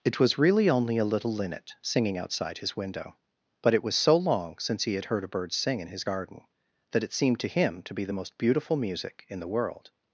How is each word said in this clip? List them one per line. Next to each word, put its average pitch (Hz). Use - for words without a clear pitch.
It -
was 127
really 196
only 120
a 110
little 107
linnet 98
singing 107
outside 85
his -
window, 95
but 113
it 107
was 107
so 156
long 104
since -
he 107
had 95
heard 104
a 95
bird 90
sing 135
in 85
his 92
garden 95
that 110
it 101
seemed 127
to -
him 101
to -
be 98
the 95
most 95
beautiful 135
music 104
in 95
the 82
world. 98